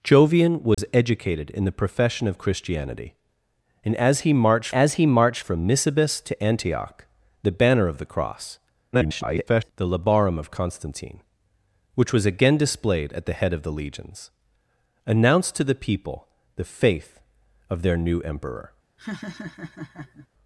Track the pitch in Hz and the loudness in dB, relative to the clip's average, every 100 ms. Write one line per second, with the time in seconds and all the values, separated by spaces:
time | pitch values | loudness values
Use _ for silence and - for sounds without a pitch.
0 | - 143 151 170 170 170 117 101 107 123 | 6 6 6 4 2 2 0 0 2 0
1 | 120 110 98 78 73 - 95 - 98 - | 2 -2 -2 -4 -6 -2 -4 -2 -4 0
2 | 120 - 110 90 - 92 - 80 69 60 | -2 0 -4 -2 -4 -4 -4 -6 -6 -10
3 | 58 _ _ _ _ _ _ _ 107 110 | -14 _ _ _ _ _ _ _ -4 2
4 | 123 143 165 143 110 113 - 127 147 160 | 2 2 2 4 4 4 0 2 2 4
5 | 160 120 120 120 - 85 87 135 160 143 | 4 4 4 0 -6 -2 0 0 0 0
6 | 151 - - - 104 113 92 67 50 - | -2 -4 -8 -4 0 0 -2 -6 -8 -16
7 | _ _ _ _ 101 85 123 127 90 71 | _ _ _ _ -4 2 4 4 2 -2
8 | 76 - 58 - - - _ _ _ - | -8 -6 -6 -8 -16 -18 _ _ _ -2
9 | 78 - - 78 - 113 - - 90 90 | -2 -4 -4 -4 0 0 0 -6 -2 0
10 | 95 107 101 80 76 - 90 - 78 - | 2 2 2 -2 -8 -6 -8 -6 -14 -12
11 | - - _ _ _ _ _ _ _ - | -16 -18 _ _ _ _ _ _ _ -2
12 | 120 120 101 92 127 151 147 - 110 87 | 2 2 0 2 2 4 0 -2 -2 -2
13 | 73 - - 80 95 85 80 76 73 - | -4 -8 -8 -4 -2 -2 -6 -8 -8 -12
14 | - - - _ _ _ _ _ _ _ | -18 -20 -20 _ _ _ _ _ _ _
15 | - 110 117 170 - - 135 131 - 98 | -2 2 4 4 0 -4 -2 -2 -2 -4
16 | 76 69 _ _ _ - 87 - 123 85 | -6 -14 _ _ _ -10 -10 0 0 0
17 | - _ _ _ _ _ _ 90 90 85 | -8 _ _ _ _ _ _ -4 0 0
18 | 85 85 78 73 67 57 - _ _ _ | 0 -2 -4 -10 -10 -12 -16 _ _ _
19 | - 190 208 170 202 - 170 - 147 - | -14 -12 -12 -14 -16 -16 -18 -16 -18 -18
20 | 135 147 143 _ | -20 -20 -20 _